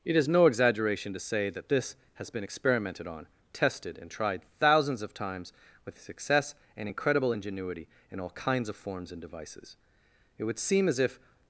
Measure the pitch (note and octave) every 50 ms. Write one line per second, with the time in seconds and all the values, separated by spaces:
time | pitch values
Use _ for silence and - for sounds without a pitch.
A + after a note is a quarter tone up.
0 | _ - D#3+ D#3+ C#3 C#3+ E3 F3+ F3 D#3 A#2 A2 B2+ A#2+ A2 G#2+ A2 G#2+ G#2 -
1 | - G#2 F#2+ F#2 - - A2+ G#2+ G2+ G2+ F2 F#2 E2+ - D3 C3 B2+ - - _
2 | _ _ _ - G2+ - - A2+ G2+ G2 - - - C3+ B2 A#2 G#2 F#2+ F#2+ -
3 | E2+ F2 E2 D#2 D#2 - _ _ _ _ - - D3 C3 - - - F#2 D#2+ -
4 | E2+ E2+ - - A2 G#2 F#2+ F2+ - _ _ _ D#3 D3 D3+ D#3 C#3+ C#3+ C3 G#2
5 | G#2 G2+ _ - G#2+ F#2+ F#2 F2+ F2 - _ _ - - - - _ G2+ - -
6 | - - - - - - D3 D3 C3+ - - _ _ _ _ - G#2+ G#2 G2 -
7 | - D3+ D3 C#3+ C3 B2 A#2 G#2 G2 G#2 G2 F#2+ F#2+ F#2 F2 E2 D#2+ _ _ _
8 | _ _ F#2+ F#2+ F2+ F2 - - - C3+ C3 B2+ A#2 G#2+ G2+ - - G2+ F#2+ F2+
9 | F2+ - F2+ E2+ E2+ E2+ E2 D#2+ D#2 - - - - - - _ _ _ _ _
10 | _ _ _ _ _ _ _ - A2 A2 A2+ - - - G3 G3 G3 F3+ B2+ B2
11 | C3 A#2+ - - _ _ _ _ _